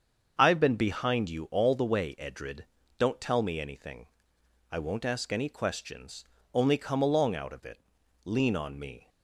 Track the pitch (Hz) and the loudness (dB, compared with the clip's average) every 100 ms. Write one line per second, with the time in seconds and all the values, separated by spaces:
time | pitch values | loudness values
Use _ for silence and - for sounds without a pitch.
0 | _ _ _ - 143 175 147 113 107 - | _ _ _ 4 4 6 4 4 0 0
1 | 123 123 95 80 78 95 120 131 120 110 | 0 0 0 -4 -2 2 4 4 2 0
2 | 80 - 73 - 69 69 - _ _ _ | -2 -6 -12 -10 -12 -12 -16 _ _ _
3 | 127 - - 123 101 80 73 69 73 62 | 0 0 0 0 0 -4 -6 -10 -14 -14
4 | 57 _ _ _ _ _ _ 82 76 107 | -18 _ _ _ _ _ _ -6 -4 -4
5 | 123 123 - 104 143 - 104 - - 65 | -2 -4 -4 -4 -4 -4 -4 -4 -12 -16
6 | 65 - - _ _ 127 131 143 - 135 | -16 -18 -20 _ _ 2 4 2 0 0
7 | 139 151 135 80 69 69 60 - _ _ | 2 4 2 -2 -8 -12 -16 -18 _ _
8 | _ _ - 113 131 92 73 69 69 60 | _ _ -4 0 2 0 -4 -8 -12 -12
9 | _ _ | _ _